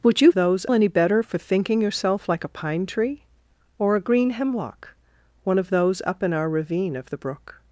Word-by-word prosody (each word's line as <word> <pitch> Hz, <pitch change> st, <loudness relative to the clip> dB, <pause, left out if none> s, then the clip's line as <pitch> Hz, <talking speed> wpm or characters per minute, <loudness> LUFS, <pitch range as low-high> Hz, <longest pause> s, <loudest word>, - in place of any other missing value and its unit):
"Would 235 Hz, -2 st, +5 dB
you 320 Hz, +5 st, +10 dB
those 180 Hz, +1 st, +1 dB
any 220 Hz, -4 st, +5 dB
better 185 Hz, +5 st, +3 dB
for 175 Hz, -5 st, -5 dB
thinking 195 Hz, +5 st, 0 dB
yourself 200 Hz, -2 st, -1 dB
like 170 Hz, -1 st, -1 dB
a -, -, -10 dB
pine 160 Hz, +3 st, -3 dB
tree? 230 Hz, +9 st, -3 dB, 0.6 s
or 205 Hz, 0 st, +3 dB
a 210 Hz, -, 0 dB
green 245 Hz, +4 st, +2 dB
hemlock? 250 Hz, -3 st, -5 dB, 0.5 s
one 190 Hz, 0 st, +2 dB
of 190 Hz, -1 st, -1 dB
those 180 Hz, -1 st, +1 dB
up 180 Hz, +1 st, -4 dB
in 185 Hz, -4 st, 0 dB
our 160 Hz, 0 st, -1 dB
ravine 160 Hz, 0 st, -2 dB
of 130 Hz, -, -12 dB
the 145 Hz, -, -7 dB
brook?" 135 Hz, +1 st, -11 dB
190 Hz, 200 wpm, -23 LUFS, 170-220 Hz, 0.6 s, you